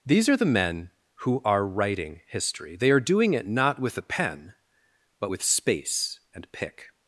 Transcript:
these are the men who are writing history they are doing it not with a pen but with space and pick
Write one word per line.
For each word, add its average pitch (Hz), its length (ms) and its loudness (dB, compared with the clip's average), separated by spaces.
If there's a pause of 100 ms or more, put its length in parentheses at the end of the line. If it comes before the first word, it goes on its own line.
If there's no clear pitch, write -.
these 196 240 4
are 285 100 4
the 240 80 2
men 90 440 0 (320)
who 127 240 -2
are 101 220 4
writing 92 580 -4
history - 500 -8
they 123 140 2
are 139 100 6
doing 196 360 2
it 117 100 -4
not 131 340 0
with 127 200 -4
a - 20 -8
pen 80 540 -6 (640)
but 101 100 -4
with 92 160 -6
space - 760 -2 (120)
and - 200 -18
pick - 380 -10 (160)